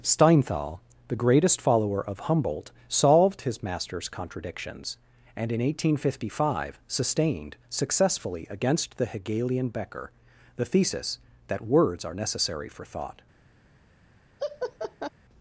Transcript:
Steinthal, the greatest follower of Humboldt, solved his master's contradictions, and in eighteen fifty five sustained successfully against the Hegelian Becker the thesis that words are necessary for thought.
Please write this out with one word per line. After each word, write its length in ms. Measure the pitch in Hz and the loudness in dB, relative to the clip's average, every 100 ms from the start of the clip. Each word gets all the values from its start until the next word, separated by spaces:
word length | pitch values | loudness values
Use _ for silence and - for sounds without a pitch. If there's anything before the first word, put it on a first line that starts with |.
Steinthal, 760 | - - 156 165 - 80 71 87 _ - - | 0 6 8 8 4 -2 -4 -10 _ -20 -8
the 60 | |
greatest 460 | 110 120 135 175 - | 0 4 6 4 2
follower 420 | 143 113 107 98 | 4 4 2 -2
of 180 | - 98 | -4 -8
Humboldt, 500 | - 160 101 76 - - - | 0 0 0 -4 -10 -20 -6
solved 540 | - 139 156 190 190 | 2 6 8 6 2
his 200 | 131 110 | -6 -6
master's 460 | 101 90 - 90 - | -6 -6 -6 -8 -8
contradictions, 880 | - 87 90 87 - - 117 - - _ _ - - | -10 -8 -8 -10 -10 -12 -10 -12 -12 _ _ -16 -8
and 160 | 113 | -4
in 80 | 117 | 0
eighteen 380 | 127 - 160 147 | 0 0 0 2
fifty 460 | 143 - 104 - | 0 -2 -8 -2
five 360 | 151 92 71 - _ | 0 0 -6 -10 _
sustained 680 | - - - 156 90 73 - _ | -4 -2 0 0 -2 -8 -16 _
successfully 800 | - 135 - 190 - 101 85 82 | -6 -4 2 0 0 -6 -8 -10
against 460 | 101 123 160 - - | -4 0 0 -2 -4
the 100 | 120 | -4
Hegelian 600 | 110 95 110 123 127 127 | -4 -4 -2 -2 -2 -4
Becker 440 | 113 95 65 67 _ _ _ - - | -6 -8 -10 -14 _ _ _ -20 -8
the 80 | |
thesis 560 | 120 190 185 - - - - - - | 0 2 2 -2 -8 -12 -16 -20 -8
that 200 | 98 101 | -6 2
words 380 | 143 131 87 80 | 4 4 0 -8
are 80 | |
necessary 560 | 90 107 107 - 78 - | -6 -6 -4 -4 -4 -10
for 160 | - 82 | -14 -12
thought. 360 | 85 71 - _ _ _ _ _ _ _ _ _ _ _ _ 587 - 494 _ - _ 285 _ _ - | -8 -8 -12 _ _ _ _ _ _ _ _ _ _ _ _ -10 -6 -10 _ -12 _ -14 _ _ -20